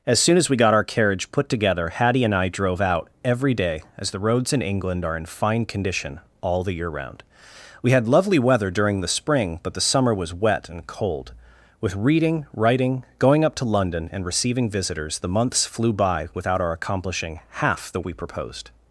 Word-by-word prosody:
As 120 -3 +5
soon 170 +8 +7
as 175 -6 +4
we 135 - +2
got 115 -3 +6
our 105 -1 +5
carriage 100 -6 0
put 145 -1 -1
together 95 -10 0
Hattie 125 +5 +2
and 110 -2 +2
I 95 -1 +2
drove 95 +1 -2
out 90 -3 0
every 130 +2 +1
day, 90 -8 -2 0.2
as 95 - -2
the 100 - -7
roads 115 +5 +1
in 140 -6 +1
England 95 -2 -3
are 80 0 -2
in 80 0 -8
fine 110 +5 -1
condition 100 -2 -4 0.2
all 90 +1 -1
the 100 - -4
year 85 0 -5
round. 70 -5 -10 0.6
We 125 - +3
had 130 -4 +4
lovely 185 - +5
weather 120 -6 +3
during 105 +1 0
the 85 - -5
spring, 105 - 0
but - - -8
the 90 - +2
summer 130 -5 +4
was 90 -3 -6
wet 85 - 0
and 85 -1 -14
cold. 65 - -6 0.5
With 95 - -3
reading, 155 +7 +2
writing, 130 +3 +1
going 145 +5 +6
up 155 - +1
to 130 - -2
London, 90 -7 -1
and 95 -2 -7
receiving 125 +5 0
visitors, 90 -6 -3
the - - -6
months 115 +7 +2
flew 115 0 -1
by 90 -5 0
without 90 0 -2
our 85 - -1
accomplishing 90 -2 -5
half - - -2
the - - -4
we - - -7
proposed. - - -10
100 Hz, 205 wpm, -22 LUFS, 90-125 Hz, 0.6 s, soon